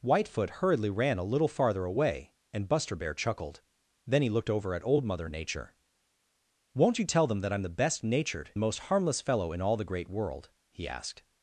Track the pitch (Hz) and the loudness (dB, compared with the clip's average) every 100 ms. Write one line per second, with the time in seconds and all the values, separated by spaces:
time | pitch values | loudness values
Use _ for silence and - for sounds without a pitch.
0 | 120 170 214 - 92 - 190 147 107 98 | 2 2 2 -2 -4 -2 0 2 0 0
1 | 135 98 92 139 156 - 123 95 90 104 | 0 0 0 2 0 2 2 2 -2 0
2 | 147 69 - _ _ 107 98 156 - 87 | 0 -2 -10 _ _ -6 0 0 0 -4
3 | 80 76 117 110 76 - _ _ _ _ | -4 -4 -4 -4 -8 -10 _ _ _ _
4 | - 139 127 110 - 107 98 87 113 147 | 0 2 4 0 0 -2 -2 -4 2 2
5 | 117 90 82 78 80 76 57 _ _ _ | 2 -4 -4 -6 -6 -8 -10 _ _ _
6 | _ _ _ _ _ _ _ 123 190 233 | _ _ _ _ _ _ _ 4 4 4
7 | 190 170 151 101 98 101 95 85 147 - | 2 4 4 2 0 0 -2 0 0 0
8 | 110 127 156 80 - 104 110 - - 196 | 0 0 0 -6 -6 0 0 -2 0 2
9 | 175 131 - 120 85 87 95 110 87 90 | 2 0 0 0 0 0 0 0 0 -4
10 | 85 98 98 69 - _ _ - 82 62 | -4 -4 -4 -6 -12 _ _ -10 -8 -8
11 | - - _ _ | -10 -14 _ _